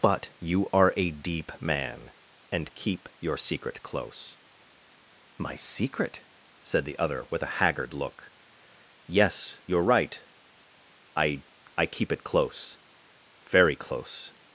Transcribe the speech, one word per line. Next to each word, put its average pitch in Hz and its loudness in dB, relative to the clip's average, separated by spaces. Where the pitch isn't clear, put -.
But 98 2
you 90 2
are 95 8
a 90 0
deep 80 -6
man, 69 -4
and - -4
keep - -4
your 78 -2
secret - -6
close.' - -10
'My - -6
secret!' - -4
said 76 0
the 73 -8
other 73 -2
with 69 -4
a - -4
haggard 71 2
look. - -8
'Yes, - 2
you're 87 4
right 101 2
I 76 0
I 85 2
keep - -4
it - -2
close - 0
very 85 6
close. - -10